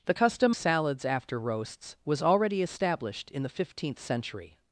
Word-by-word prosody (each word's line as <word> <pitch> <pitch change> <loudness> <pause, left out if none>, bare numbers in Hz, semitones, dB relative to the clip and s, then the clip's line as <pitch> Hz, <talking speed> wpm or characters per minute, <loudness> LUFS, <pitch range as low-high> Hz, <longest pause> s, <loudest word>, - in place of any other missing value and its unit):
The 180 - +2
custom 235 +2 +4
salads 155 - +1
after 130 -1 -2
roasts 110 -1 -6
was 150 -1 0
already 200 +2 +4
established 165 - -2
in 135 -1 -5
the - - -3
fifteenth 160 - -5
century. 120 -2 -6
150 Hz, 155 wpm, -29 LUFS, 130-185 Hz, -, custom